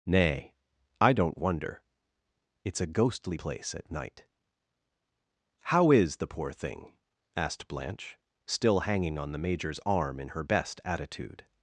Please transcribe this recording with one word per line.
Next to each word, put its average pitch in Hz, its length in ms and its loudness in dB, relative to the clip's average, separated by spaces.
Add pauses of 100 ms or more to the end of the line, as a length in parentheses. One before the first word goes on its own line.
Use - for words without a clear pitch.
"Nay, 85 500 2 (440)
I 120 140 8
don't 92 240 2
wonder, 80 460 -4 (800)
it's 95 160 -4
a 90 60 0
ghostly 95 500 0
place 76 420 -8
at - 160 -14
night. 73 340 -10 (1400)
How 170 300 4
is 98 260 6
the 80 100 -4
poor 71 260 -8
thing?" - 460 -10 (360)
asked - 320 -4
Blanche, - 520 -8 (280)
still 104 340 2
hanging 90 360 0
on 73 160 -6
the 76 120 -6
major's 85 420 -4
arm 73 340 0
in 69 80 -10
her 80 160 -8
best 87 420 -2
attitude. 76 640 -8 (160)